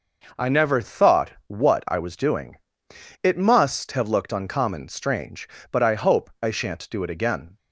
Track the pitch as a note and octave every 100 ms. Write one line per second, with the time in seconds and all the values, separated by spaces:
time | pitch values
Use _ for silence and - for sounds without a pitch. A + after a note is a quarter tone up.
0 | _ _ - - B2+ C#3+ D3+ C3 G#2+ -
1 | G3 F2 - - _ G#2 C#3 F2+ - F2
2 | F2 - C#3+ G2 B1 - _ _ _ -
3 | - - F#3 F3 G3 A#3 C#3 - - C3+
4 | A2 G#2 - G2+ F#2+ C#3 A#2 E2 C2+ -
5 | C#3 A2 B1+ F2 - - - B2+ A#2 G#2+
6 | F#3 A#2 - _ A2+ G#2+ G#2+ E2 - G#2
7 | F2 E2+ A2+ F2+ E2 G2 _